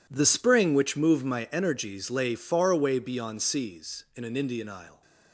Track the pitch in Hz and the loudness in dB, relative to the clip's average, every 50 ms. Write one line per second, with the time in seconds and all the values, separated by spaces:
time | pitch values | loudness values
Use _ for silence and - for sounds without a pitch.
0 | _ _ - 127 147 - - - - 240 247 240 196 170 143 139 139 - - 143 | _ _ 0 2 2 2 2 2 4 6 6 6 6 6 4 4 2 2 0 2
1 | 151 165 160 139 127 135 123 120 113 - 143 170 196 175 139 120 - 104 98 98 | 4 4 4 4 2 -2 -2 -4 -4 -4 -4 -2 0 0 -2 -2 -6 -10 -8 -10
2 | 95 - 120 135 131 123 117 107 - - 170 170 180 185 180 160 143 135 135 127 | -8 -4 -2 -2 0 0 -2 -4 -2 -2 0 2 4 4 4 2 2 2 0 0
3 | 120 127 127 123 117 113 110 107 - - - 143 127 104 87 80 78 - - - | -2 -4 -6 -6 -6 -6 -6 -4 -4 -2 -2 -4 -4 -6 -10 -14 -16 -14 -14 -16
4 | - _ _ 127 120 113 117 135 143 127 123 113 110 104 101 92 85 80 - _ | -16 _ _ -12 -10 -6 -4 -4 -4 -4 -4 -6 -8 -10 -12 -14 -16 -20 -20 _
5 | _ _ _ _ _ _ | _ _ _ _ _ _